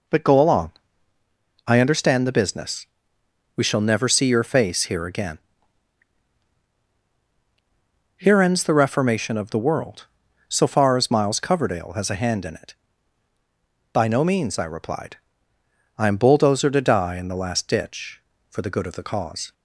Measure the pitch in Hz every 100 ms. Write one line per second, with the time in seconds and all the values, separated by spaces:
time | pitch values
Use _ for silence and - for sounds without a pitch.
0 | _ 160 - 139 160 117 80 _ _ _
1 | _ _ _ _ _ _ - 120 127 156
2 | 165 127 127 123 98 - - - - _
3 | _ _ _ _ _ - 117 110 107 107
4 | 123 - 135 117 117 135 98 85 - 92
5 | 87 95 95 78 _ _ _ _ _ _
6 | _ _ _ _ _ _ _ _ _ _
7 | _ _ _ _ _ _ _ _ _ _
8 | _ _ 180 202 180 180 - 151 135 -
9 | 127 110 - 110 104 113 123 151 - -
10 | - _ _ _ _ - 147 - 135 127
11 | - 110 104 110 - 180 110 87 82 95
12 | 98 90 120 107 87 80 - - _ _
13 | _ _ _ _ _ _ _ _ _ 123
14 | 113 117 165 190 123 - 82 80 - -
15 | - - _ _ _ _ _ _ _ -
16 | 107 98 123 143 147 135 147 139 127 107
17 | 90 90 92 92 92 87 - 110 - -
18 | - - _ _ _ - 95 104 90 87
19 | - 107 82 - - _